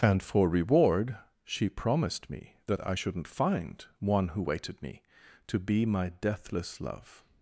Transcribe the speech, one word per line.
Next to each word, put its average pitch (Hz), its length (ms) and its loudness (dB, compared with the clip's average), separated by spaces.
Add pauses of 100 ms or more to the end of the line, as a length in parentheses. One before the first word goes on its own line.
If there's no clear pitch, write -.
And 98 220 4
for 95 260 4
reward 104 680 4 (260)
she - 260 -2
promised - 600 -2
me - 260 -14 (120)
that 101 200 -2
I 95 80 -2
shouldn't 90 360 -4
find 135 560 -4 (140)
one 101 300 2
who 90 140 -4
waited 80 420 -4
me - 220 -12 (440)
to 104 120 -2
be 104 260 2
my 95 240 0
deathless - 720 -6
love." - 420 -12 (180)